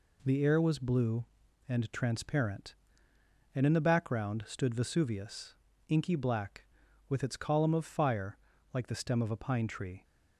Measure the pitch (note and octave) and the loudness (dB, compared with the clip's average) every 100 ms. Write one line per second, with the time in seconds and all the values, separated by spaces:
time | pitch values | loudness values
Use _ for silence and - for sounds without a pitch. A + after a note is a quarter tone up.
0 | _ _ C3 C3+ C#3+ D#3 E3 C#3 B2 B2 | _ _ 0 2 4 4 2 0 0 2
1 | A#2 A#2 A#2 _ _ _ - A#2+ G#2+ - | 2 0 -4 _ _ _ -4 -2 -2 -2
2 | B2 A2+ - D3+ A2 G2 - - _ _ | -2 -2 -2 0 0 -4 -14 -20 _ _
3 | _ _ _ _ _ C3+ C#3 E3 D#3 E3+ | _ _ _ _ _ 0 4 4 4 2
4 | - A#2 G#2 A2 - - B2+ A#2 A#2 E3+ | 2 -4 -2 -4 -8 -2 -2 0 0 0
5 | C#3 G2+ G#2 - - _ _ _ - D#3 | 0 -4 -8 -14 -16 _ _ _ 0 2
6 | D#3 E3 B2+ A2+ G2 - _ _ _ _ | 2 -2 0 -2 -4 -12 _ _ _ _
7 | _ C3+ B2+ - - D3+ D#3 D#3+ D#3 - | _ -2 -2 -4 0 2 4 2 -2 0
8 | C#3+ A2 F#2+ - _ _ _ - - A2+ | 2 2 -4 -12 _ _ _ -6 -4 -6
9 | - A#2+ A2 A2 - B2 A2 - F#2+ F#2 | 0 0 0 -2 -2 -2 -2 -4 -10 -10
10 | _ _ _ | _ _ _